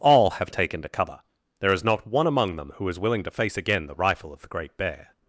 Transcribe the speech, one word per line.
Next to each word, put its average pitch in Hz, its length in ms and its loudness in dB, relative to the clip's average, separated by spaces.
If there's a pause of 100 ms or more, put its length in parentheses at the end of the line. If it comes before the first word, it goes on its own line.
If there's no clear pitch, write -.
"All 131 280 8
have - 200 -6
taken 85 320 -2
to 76 60 -10
cover. - 360 -4 (360)
There 98 140 4
is 90 100 -2
not 107 240 0
one 139 180 0
among 120 300 0
them 73 220 -12
who 98 100 -4
is 87 100 -4
willing 107 260 -2
to - 80 -8
face 110 260 -4
again 95 280 -2
the 73 140 -16
rifle 90 320 -2
of 71 80 -18
the - 80 -20
Great 82 300 -10
Bear." 82 360 -8 (140)